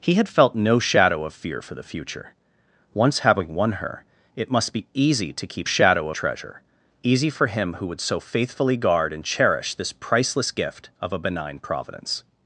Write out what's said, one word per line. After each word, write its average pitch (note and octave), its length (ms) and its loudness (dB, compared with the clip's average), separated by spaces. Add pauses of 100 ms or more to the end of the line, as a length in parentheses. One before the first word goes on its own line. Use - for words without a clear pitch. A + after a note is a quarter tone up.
He F3 140 2
had G#3+ 120 4
felt - 280 4
no A2+ 240 4
shadow F2+ 460 4
of D#2 80 -8
fear C#2 280 -8
for - 140 -14
the B1+ 80 -12
future. - 500 -12 (580)
Once B2 280 2
having F#2 340 2
won G#2 200 0
her, - 300 -10 (320)
it - 140 -6
must A#2+ 240 -2
be A2 220 -6
easy C3+ 360 0
to - 160 -10
keep - 220 -8
shadow F2 480 4
treasure, - 500 -6 (400)
easy B2+ 260 2
for C#3 200 0
him G2 260 -2
who F#2 140 -6
would E2+ 120 -8
so F2 200 -4
faithfully B2+ 560 -2
guard E2+ 360 2
and D#2 120 -10
cherish - 500 0
this - 180 -6
priceless - 600 -2
gift - 380 -6 (100)
of F#2 120 -4
a F#2+ 60 -4
benign E2 400 -6
Providence. - 640 -6 (240)